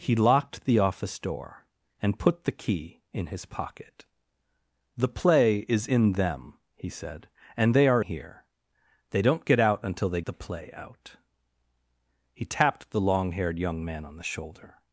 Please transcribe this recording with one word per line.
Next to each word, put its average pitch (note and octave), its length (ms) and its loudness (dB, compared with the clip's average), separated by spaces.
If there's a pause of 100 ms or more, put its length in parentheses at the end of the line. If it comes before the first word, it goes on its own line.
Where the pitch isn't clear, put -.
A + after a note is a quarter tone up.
He A#2+ 140 0
locked A#2+ 480 2
the A#2 160 4
office G2 400 0
door, - 480 -10 (340)
and G2+ 160 0
put - 280 0
the C3 60 0
key - 520 -6 (100)
in F2+ 140 -6
his - 180 -10
pocket. - 640 -12 (880)
"The A#2+ 100 0
play B2 520 4 (100)
is A2 180 0
in A2+ 260 4
them," E2 440 -2 (180)
he - 140 -8
said, D2+ 400 -12 (260)
"and A#2 200 2
they C#3 120 6
are B2 140 4
here. - 460 -8 (640)
They G2+ 100 0
don't C#3+ 220 2
get B2 160 4
out G#2+ 240 4
until G2 260 -2
they F2 160 -2
the - 80 -8
play D#2+ 400 -12
out." - 460 -20 (1120)
He - 120 -8
tapped - 460 -2
the G#2+ 100 -2
long F#2+ 300 0
haired E2+ 300 -4
young E2 240 -4
man D#2+ 200 -8
on D2 120 -16
the E2 80 -16
shoulder. - 560 -14 (120)